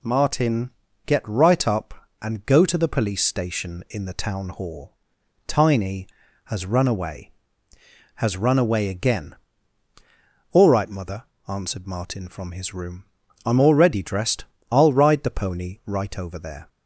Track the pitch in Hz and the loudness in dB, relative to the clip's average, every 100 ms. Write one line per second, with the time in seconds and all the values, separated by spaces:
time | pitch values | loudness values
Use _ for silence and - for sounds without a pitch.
0 | 113 127 143 - 120 117 123 _ _ _ | 0 0 0 0 -2 -2 -4 _ _ _
1 | - 143 - 107 165 180 - 104 - - | -2 -2 0 4 4 4 0 -2 -4 -20
2 | _ _ 110 107 - 135 180 165 156 - | _ _ -8 -8 4 4 4 2 0 0
3 | 104 98 - - 90 - 90 85 - 107 | -2 -2 -4 -4 -6 -8 -10 -12 -10 -10
4 | 95 - - 95 95 - 90 76 - _ | -8 -6 -4 -4 -8 -8 -8 -10 -16 _
5 | _ _ _ _ - - 156 139 95 95 | _ _ _ _ -4 2 4 4 0 -6
6 | 98 _ _ _ _ 104 90 123 131 104 | -10 _ _ _ _ -6 0 0 2 0
7 | 85 73 - _ _ _ _ _ _ _ | -4 -8 -18 _ _ _ _ _ _ _
8 | _ - 110 95 117 131 117 113 101 92 | _ -4 -4 0 0 2 2 0 -2 -2
9 | 131 107 73 - _ _ _ _ _ _ | -2 -2 -6 -18 _ _ _ _ _ _
10 | _ _ _ _ _ 170 190 117 101 98 | _ _ _ _ _ 6 6 6 2 -8
11 | 95 98 _ _ - 98 90 92 92 90 | -10 -12 _ _ -8 -6 -6 -8 -8 -8
12 | 87 95 92 - 90 87 92 92 90 90 | -8 -10 -12 -10 -10 -8 -10 -8 -10 -12
13 | - _ _ _ 117 123 143 147 175 107 | -18 _ _ _ 0 4 6 6 4 2
14 | - 98 110 - - _ _ 123 156 131 | -4 -4 -4 -6 -10 _ _ 4 6 6
15 | 147 147 - - 95 90 90 101 - 98 | 4 4 -2 -4 -4 -4 -8 -12 -6 -4
16 | 98 - 87 82 80 69 - _ | -4 -6 -8 -10 -12 -12 -18 _